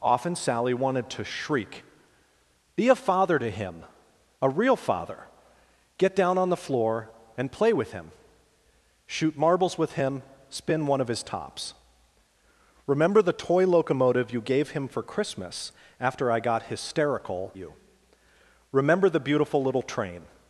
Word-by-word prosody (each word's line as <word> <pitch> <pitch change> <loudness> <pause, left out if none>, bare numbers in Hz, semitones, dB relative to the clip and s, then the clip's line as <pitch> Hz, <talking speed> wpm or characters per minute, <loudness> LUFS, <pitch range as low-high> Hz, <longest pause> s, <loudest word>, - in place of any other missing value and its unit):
Often 150 +9 +2
Sally 120 -3 0
wanted 130 -1 -1
to - - -7
shriek: - - -4 0.9
"Be - - +2
a 260 - +9
father 190 -5 +3
to 115 -5 -3
him! 90 -6 -9 0.6
A 135 - +4
real 220 - +4
father! - - -5 0.7
Get 190 0 +3
down 185 -1 +3
on 185 0 +2
the 175 - +1
floor 115 -9 -2 0.3
and 125 +2 -4
play 220 +2 +3
with - - -1
him. - - -13 0.9
Shoot 155 -2 -2
marbles 180 +4 +3
with 160 -2 -1
him, 135 -1 -2 0.3
spin 155 +2 -2
one 140 -1 +2
of 130 - -2
his 115 -4 -3
tops. - - -9 1.1
Remember 165 +10 +5
the 175 -5 +1
toy 180 +2 +2
locomotive 130 -8 +3
you 120 - -2
gave 135 +5 0
him 145 -4 -5
for - - -6
Christmas 115 - -6 0.3
after 125 -1 0
I 115 - +2
got 115 -1 -1
hysterical 95 - -3
you? 95 - -14 1.0
Remember 165 +8 +5
the 165 -3 0
beautiful 145 +1 +1
little 130 -1 0
train? 90 -9 -7
140 Hz, 145 wpm, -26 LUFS, 125-175 Hz, 1.1 s, a